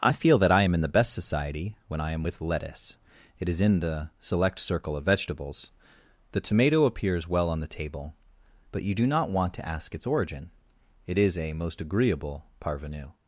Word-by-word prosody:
I -, -, +6 dB
feel 155 Hz, -2 st, +5 dB
that 90 Hz, -1 st, +6 dB
I 95 Hz, +2 st, +7 dB
am 90 Hz, -3 st, +3 dB
in 85 Hz, -, +2 dB
the 80 Hz, -, 0 dB
best 70 Hz, -, +5 dB
society 75 Hz, +8 st, -1 dB
when 80 Hz, 0 st, -5 dB
I 80 Hz, +1 st, -3 dB
am 80 Hz, 0 st, -4 dB
with 85 Hz, +2 st, -5 dB
lettuce. 80 Hz, -1 st, -2 dB, 0.4 s
It 90 Hz, -, -4 dB
is 85 Hz, 0 st, 0 dB
in 100 Hz, -3 st, +4 dB
the 80 Hz, -1 st, -4 dB
select 90 Hz, +1 st, 0 dB
circle 85 Hz, -4 st, -1 dB
of 75 Hz, -, -7 dB
vegetables. -, -, -1 dB, 0.6 s
The -, -, -1 dB
tomato 145 Hz, +8 st, +5 dB
appears 95 Hz, -, -1 dB
well 90 Hz, -1 st, +1 dB
on 80 Hz, -1 st, -2 dB
the 80 Hz, -, -6 dB
table; 75 Hz, 0 st, -9 dB, 0.6 s
but -, -, -5 dB
you 100 Hz, +1 st, -2 dB
do 115 Hz, -, +2 dB
not 155 Hz, +5 st, +2 dB
want 95 Hz, -1 st, 0 dB
to -, -, -10 dB
ask 80 Hz, -1 st, -4 dB
its -, -, -8 dB
origin. 75 Hz, +5 st, -2 dB, 0.5 s
It 90 Hz, +2 st, -5 dB
is 100 Hz, -3 st, +4 dB
a 80 Hz, -1 st, -4 dB
most 85 Hz, +1 st, -5 dB
agreeable 80 Hz, -, -1 dB, 0.2 s
parvenu. 75 Hz, -1 st, -7 dB
85 Hz, 200 wpm, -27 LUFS, 75-95 Hz, 0.6 s, I